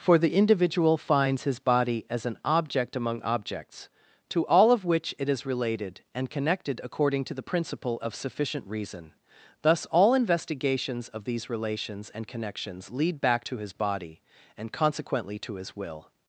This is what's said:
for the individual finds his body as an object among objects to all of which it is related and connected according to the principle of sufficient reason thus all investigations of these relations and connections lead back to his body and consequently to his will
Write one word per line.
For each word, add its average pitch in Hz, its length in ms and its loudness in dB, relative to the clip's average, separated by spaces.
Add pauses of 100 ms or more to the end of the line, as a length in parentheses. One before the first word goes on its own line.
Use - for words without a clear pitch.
for 175 160 8
the 156 160 4
individual 175 640 4
finds 139 460 2
his 135 160 -2
body 123 500 2
as 123 160 -4
an 113 180 -4
object 147 520 0
among 117 260 -2
objects 104 680 -6 (420)
to 165 180 0
all 202 240 8
of 220 120 2
which 170 360 0
it 139 100 0
is 139 160 -2
related 113 560 -4 (140)
and 131 120 -2
connected 143 560 -2
according 139 420 0
to 139 100 -8
the 123 80 -8
principle 135 580 -4
of 117 140 -4
sufficient 139 540 -4
reason 95 460 -8 (480)
thus 160 240 4
all 196 280 6
investigations 139 960 0
of 107 160 -8
these 120 260 -4
relations 107 600 -4
and 110 160 -6
connections 104 640 -8
lead 147 280 -2
back 120 260 2
to - 100 -6
his 107 160 -6
body 95 480 -4 (380)
and 110 160 -8
consequently 123 680 0
to - 160 -8
his 92 220 -8
will 82 320 -8 (200)